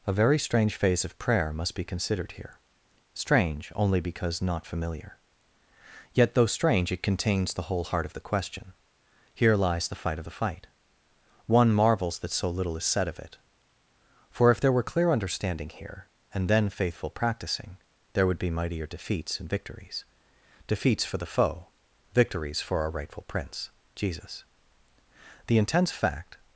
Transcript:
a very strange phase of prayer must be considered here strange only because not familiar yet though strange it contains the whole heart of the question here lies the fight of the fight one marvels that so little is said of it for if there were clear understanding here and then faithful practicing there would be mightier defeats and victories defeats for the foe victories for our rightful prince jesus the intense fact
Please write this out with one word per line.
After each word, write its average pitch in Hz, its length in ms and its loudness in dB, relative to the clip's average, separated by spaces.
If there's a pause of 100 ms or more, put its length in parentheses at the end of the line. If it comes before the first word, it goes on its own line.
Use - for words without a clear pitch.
a 98 60 -2
very 120 260 4
strange 110 380 0
phase 92 280 2
of - 140 -12
prayer 85 340 0
must 80 220 -4
be 90 80 -4
considered 90 500 -4
here - 260 -16 (540)
strange 82 640 0
only 98 240 2
because 85 420 -4
not 87 240 -2
familiar 82 540 -6 (920)
yet 120 200 4
though 120 140 6
strange 107 440 2
it 92 120 -4
contains 95 500 0
the 90 100 -6
whole 87 200 -2
heart 82 240 -2
of - 80 -10
the - 60 -8
question - 520 -4 (600)
here 113 220 4
lies 90 320 2
the - 80 -8
fight 80 220 -4
of 80 80 -10
the 80 60 -10
fight 90 380 -6 (800)
one 117 260 6
marvels 104 460 4
that - 120 -6
so - 180 -2
little 87 260 -2
is 82 100 -6
said 95 220 0
of 80 100 -8
it - 200 -16 (920)
for 120 220 6
if 117 80 2
there 135 120 4
were 123 120 2
clear 175 260 2
understanding 90 600 -2
here - 380 -14 (260)
and 95 140 0
then 107 220 4
faithful 85 400 -2
practicing - 680 -4 (360)
there 95 140 4
would 87 100 0
be 90 140 -2
mightier 82 340 -2
defeats - 540 -6
and 80 100 -10
victories - 560 -8 (600)
defeats 110 400 2
for - 100 -4
the 85 160 -6
foe 85 360 0 (440)
victories 87 480 2
for 87 200 -2
our 80 100 -2
rightful 76 340 -10
prince - 460 -8 (240)
jesus - 500 -6 (1000)
the 117 100 4
intense 160 340 2
fact - 460 -4 (180)